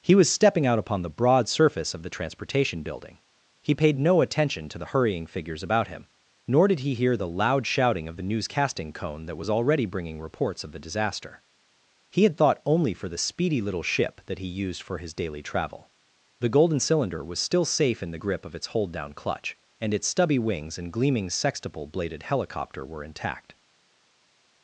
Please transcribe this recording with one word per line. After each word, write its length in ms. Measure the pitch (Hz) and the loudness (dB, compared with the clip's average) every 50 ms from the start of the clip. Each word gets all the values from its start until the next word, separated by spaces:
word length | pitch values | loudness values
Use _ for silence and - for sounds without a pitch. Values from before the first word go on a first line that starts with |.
| _ | _
He 120 | - 180 | 8 8
was 160 | 196 170 - | 8 8 6
stepping 340 | - - 214 202 - 175 143 | 4 6 6 6 6 6 2
out 140 | 123 120 110 | 4 4 2
upon 240 | 98 - 107 95 87 | 2 0 -2 -2 -2
the 80 | 85 | -4
broad 360 | 76 - 120 123 131 131 113 | -2 2 4 6 6 6 4
surface 460 | - - - 156 135 - 85 78 - - | 2 4 4 4 4 4 0 -4 -4 -6
of 80 | 87 | -8
the 80 | 82 90 | -10 -10
Transportation 720 | - - 87 78 - - 101 - - 135 135 - - 82 | -6 -6 -6 -8 -6 -10 -10 -2 0 0 0 0 -2 -6
Building. 380 | 76 78 69 64 - - - _ _ _ _ _ _ _ _ _ | -6 -6 -8 -8 -12 -16 -20 _ _ _ _ _ _ _ _ _
He 140 | _ - 147 | _ 0 2
paid 240 | - 156 156 147 131 | 4 4 4 4 4
no 220 | 139 165 185 170 | 4 4 6 4
attention 460 | 135 - - 156 151 143 - 85 78 73 | 4 2 2 0 0 0 -2 -6 -8 -10
to 100 | - 85 | -10 -10
the 80 | 85 | -10
hurrying 400 | - - 135 123 110 95 85 82 | 0 2 2 2 2 0 -2 -6
figures 340 | - - 95 78 82 82 85 | -6 -8 -8 -6 -6 -8 -8
about 280 | 95 85 107 113 104 - | -2 0 0 0 0 -2
him, 180 | 90 - - _ _ _ _ _ _ _ _ | -6 -14 -14 _ _ _ _ _ _ _ _
nor 200 | - 120 147 190 | 2 4 4 6
did 120 | 202 196 139 | 4 2 0
he 160 | 127 143 131 | 0 -4 0
hear 200 | 107 123 127 123 | 2 2 2 2
the 120 | 101 98 | 2 -2
loud 400 | 85 85 92 104 120 135 139 123 | -4 0 0 2 2 2 0 0
shouting 400 | - - 139 127 123 110 85 78 | 0 0 2 2 2 2 0 -4
of 100 | 82 87 | -8 -8
the 80 | 98 92 | -6 -4
newscasting 680 | 95 110 110 101 - - 143 143 135 - - 82 78 78 | -2 -2 -2 -4 -2 -2 -2 -2 -2 -2 -6 -10 -10 -10
cone 320 | - - 82 76 80 80 | -8 -8 -8 -8 -8 -10
that 100 | 80 80 | -10 -8
was 140 | 78 82 98 | -6 -2 0
already 340 | 107 113 120 135 156 151 117 | 0 0 2 2 2 0 0
bringing 380 | 95 92 95 85 80 78 78 | -2 -4 -6 -6 -6 -10 -10
reports 420 | 80 80 - - 143 107 90 - - | -10 -12 -6 -4 -4 -4 -4 -8 -12
of 80 | 78 | -12
the 80 | 76 76 | -12 -12
disaster. 640 | 73 82 85 107 107 101 - - - 73 - - _ _ _ _ _ _ _ _ _ _ _ _ _ _ | -12 -6 -4 -2 -2 -2 -4 -8 -14 -14 -20 -20 _ _ _ _ _ _ _ _ _ _ _ _ _ _
He 140 | - 175 208 | 2 4 4
had 140 | 208 151 | 4 4
thought 240 | - 156 135 117 - _ | 4 4 4 4 2 _
only 280 | 143 151 175 165 113 87 | 2 2 2 2 0 -2
for 160 | - - 90 | -4 -6 -8
the 80 | 85 | -6
speedy 420 | 82 - - - - 180 180 156 120 | -6 -6 -6 -2 -2 -2 0 0 0
little 240 | 101 101 92 85 78 | -2 -2 -4 -2 -2
ship 380 | - - - 123 - _ - _ | -2 0 0 0 0 _ -12 _
that 140 | - 95 90 | -8 -8 -6
he 80 | 92 | -6
used 340 | 92 90 95 98 92 85 - | -6 -4 -4 -4 -4 -4 -8
for 180 | - - 92 85 | -8 -8 -8 -8
his 140 | 90 80 - | -8 -10 -6
daily 280 | - 87 80 76 76 | -6 -6 -4 -6 -8
travel. 500 | 73 - - 95 80 78 - - - _ _ _ _ _ _ _ _ _ _ _ | -10 -4 -2 -2 -2 -2 -8 -16 -20 _ _ _ _ _ _ _ _ _ _ _
The 100 | 123 117 | -2 4
golden 300 | 107 143 165 175 160 135 | 6 6 6 6 4 0
cylinder 420 | - - 160 156 123 92 82 80 | 2 2 2 2 2 0 -2 -6
was 160 | 71 82 90 | -6 -6 -6
still 280 | - - - - 180 165 | -6 -2 0 2 2 2
safe 360 | - - - 156 131 110 - | 0 0 2 2 2 2 -2
in 100 | - 85 | -4 -8
the 60 | 82 | -8
grip 300 | 80 101 101 95 85 - | -4 -2 -2 -2 -2 -4
of 100 | 85 78 | -10 -10
its 120 | 82 - | -10 -12
hold 260 | - - 117 104 90 | -4 -2 -2 -2 -2
down 220 | 80 82 73 73 73 | -4 -8 -8 -8 -12
clutch, 420 | - - 101 80 - - - - _ _ _ _ _ | -6 -4 -4 -4 -4 -6 -12 -12 _ _ _ _ _
and 140 | 113 107 104 | -2 -2 -2
its 120 | 101 - | -2 -2
stubby 320 | - - - 180 156 147 123 | -2 2 2 2 4 2 2
wings 380 | 110 110 98 78 76 80 - | 2 0 -2 -2 -4 -8 -10
and 160 | - 87 87 | -8 -10 -6
gleaming 360 | 85 113 127 147 135 113 95 87 | -2 0 2 2 2 0 -2 -4
sextuple 600 | - - - 143 - - - 95 - 85 73 73 | -4 -2 -2 -2 -2 -4 -10 -10 -8 -8 -10 -6
bladed 300 | 78 95 87 82 78 73 | -6 -4 -4 -4 -6 -10
helicopter 640 | - - 139 131 98 - - 78 67 - - - 67 | -4 -2 -2 -2 -2 -4 -6 -8 -8 -8 -8 -12 -12
were 180 | 69 80 76 | -10 -10 -12
intact. 520 | 73 80 78 - - 95 67 - _ - - _ _ _ _ _ _ _ _ _ _ _ _ _ _ _ _ _ _ _ _ _ | -12 -12 -12 -8 -6 -6 -6 -8 _ -20 -20 _ _ _ _ _ _ _ _ _ _ _ _ _ _ _ _ _ _ _ _ _